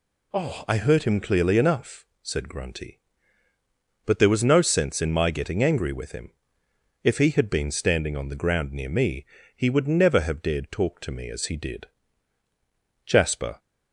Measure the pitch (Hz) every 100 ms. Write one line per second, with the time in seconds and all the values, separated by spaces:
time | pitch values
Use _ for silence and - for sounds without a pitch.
0 | _ _ _ 196 160 - - 107 107 156
1 | - 101 - 95 87 107 151 147 - -
2 | _ _ - - - 67 65 - - _
3 | _ _ _ _ _ _ _ _ _ _
4 | - 104 104 107 120 165 165 - 71 -
5 | 80 82 85 80 73 87 139 147 76 65
6 | - 64 - _ _ _ _ _ _ _
7 | 135 - 151 151 107 80 73 - 95 82
8 | 76 73 69 69 85 85 71 69 65 92
9 | 117 65 - - - _ 127 139 139 165
10 | 185 101 78 78 - 71 71 - 90 _
11 | - 64 62 58 - 80 67 57 - _
12 | _ _ _ _ _ _ _ _ _ _
13 | - 117 90 - 60 - _ _ _